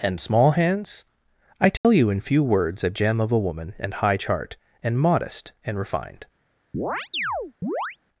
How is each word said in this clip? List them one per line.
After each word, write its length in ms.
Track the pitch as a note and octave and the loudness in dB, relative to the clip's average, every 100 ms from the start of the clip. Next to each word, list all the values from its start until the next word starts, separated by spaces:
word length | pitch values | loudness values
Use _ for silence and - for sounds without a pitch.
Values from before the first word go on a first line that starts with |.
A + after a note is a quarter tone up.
"And 160 | G2 F2+ | -2 -4
small 340 | - A2 C#3 | 0 4 4
hands?" 500 | D3+ E3+ G3 G#3 - _ _ _ _ _ _ | 4 0 0 -6 -14 _ _ _ _ _ _
"I 100 | G3 | 0
tell 240 | - A#3 | 4 4
you, 160 | G#3 A2+ | 6 4
in 120 | G2 | 2
few 200 | - C#3 | 2 2
words, 420 | C3+ G2 E2+ F#2+ | 4 2 2 0
a 60 | F#2 | -4
gem 320 | G2+ G#2 A2+ | 2 2 2
of 100 | A2 | 2
a 60 | A#2 | 2
woman 380 | F#2+ D#2+ E2 - | 0 -4 -10 -8
and 160 | G2 | -8
high 240 | - G#2 | 0 0
chart, 420 | G2 - F2 - - _ _ | 0 0 -4 -4 -14 _ _
and 160 | A#2 A#2+ | -2 2
modest, 540 | D#3+ D#3 - - - _ | 2 2 -2 -10 -16 _
and 120 | - G2+ | -6 -6
refined! 480 | F#2+ - - - - _ _ _ _ - - - F5 - - G5 F#4+ _ A3+ B4 - - _ _ | -4 -6 -6 -16 -20 _ _ _ _ -6 -6 -6 -8 -6 -4 -6 -8 _ -6 -4 -6 -10 _ _